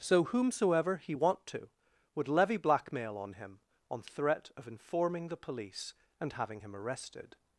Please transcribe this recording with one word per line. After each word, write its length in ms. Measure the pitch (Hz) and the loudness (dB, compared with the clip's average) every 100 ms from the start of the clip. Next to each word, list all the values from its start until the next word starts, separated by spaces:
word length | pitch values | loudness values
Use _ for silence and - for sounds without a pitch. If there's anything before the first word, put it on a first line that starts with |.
So 200 | - 180 | 6 4
whomsoever 720 | 170 240 254 - 196 165 165 | 6 2 2 2 4 4 2
he 180 | 180 - | -4 -4
want 360 | 143 165 190 - | 2 4 2 -4
to 240 | 117 107 _ _ _ _ | -10 -12 _ _ _ _
would 140 | - 131 | -4 2
levy 300 | 156 196 220 | 4 4 4
blackmail 580 | 160 143 - 135 113 104 | 4 2 2 -6 -6 -6
on 160 | 101 | -8
him 280 | 95 98 95 _ _ _ | -10 -14 -16 _ _ _
on 120 | 123 | -10
threat 480 | - - 147 156 - | -8 -2 0 0 -2
of 140 | - 120 | -16 -14
informing 600 | 113 - 170 175 175 170 | -14 -4 0 0 0 -6
the 100 | 165 | -8
police 560 | - 127 101 - - - _ _ | -6 -6 -8 -10 -12 -14 _ _
and 140 | 151 | -8
having 260 | 127 107 107 | -4 -6 -6
him 160 | 104 | -10
arrested. 640 | 98 110 131 - - - - _ | -8 -8 -8 -10 -16 -18 -20 _